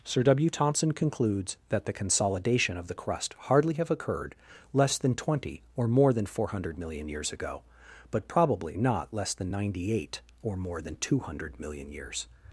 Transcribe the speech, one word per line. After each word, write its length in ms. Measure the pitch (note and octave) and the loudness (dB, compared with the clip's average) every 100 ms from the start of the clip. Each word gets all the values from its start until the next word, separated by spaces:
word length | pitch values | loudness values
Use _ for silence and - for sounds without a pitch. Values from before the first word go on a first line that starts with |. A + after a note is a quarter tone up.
Sir 200 | - C3 | 0 4
W. 260 | B2 C3+ D#3+ | 6 6 4
Thompson 440 | - D3 D3 D#3+ | 2 2 2 0
concludes 640 | D3+ D3+ - A2+ G2+ F#2 - _ | 2 -2 2 2 2 -4 -10 _
that 160 | G#2+ | -2
the 80 | - | -2
consolidation 800 | - G2 - G2+ F#2+ G#2 B2 - | -4 0 2 2 2 2 2 2
of 120 | F2+ F2 | -2 -8
the 80 | |
crust 400 | F2 - E2+ - - | -8 -4 -4 -6 -10
hardly 380 | - C3+ D#3+ | 4 4 4
have 160 | D#3 E3 | -2 -2
occurred 440 | E3 - D#2+ C#2+ - - - - | -2 -2 -4 -6 -12 -20 -20 -2
less 240 | C3 C#3 - | 4 4 4
than 160 | C3 | 0
twenty 480 | A2+ - D3+ - C#2+ - | 0 0 -2 -4 -10 -10
or 120 | - A#2 | -2 4
more 240 | B2 C#3 | 6 6
than 140 | A2+ | 4
four 220 | G2+ - G#2 | -2 -2 -2
hundred 300 | G2+ F2 D#2+ | -2 -6 -6
million 300 | E2 D2+ D2+ | -8 -8 -6
years 240 | D2 D2+ | -6 -6
ago, 300 | - C#2+ C#2 - - - - - | -6 -8 -8 -14 -20 -20 -20 -4
but 180 | A2 - | -4 2
probably 480 | - D3+ G2 E2 | 4 4 2 -2
not 380 | E2 B2+ G2+ C#2+ | 0 2 0 -2
less 220 | G#2+ F#2+ | -4 -4
than 180 | - F#2 | -4 -4
ninety 420 | G2+ G2+ F#2 F#2 | -2 -2 -2 -2
eight 280 | A2 C#2 - - _ | -2 -4 -12 -16 _
or 160 | A2+ F#2 | -6 -4
more 240 | F2+ E2+ | -4 -6
than 160 | - - | -8 -8
two 220 | - C#3 | 0 0
hundred 400 | - D2 - - | 0 -8 -10 -10
million 320 | D2+ D2 C#2+ | -10 -10 -10
years. 380 | C#2+ C#2 - - - - | -12 -10 -10 -12 -18 -20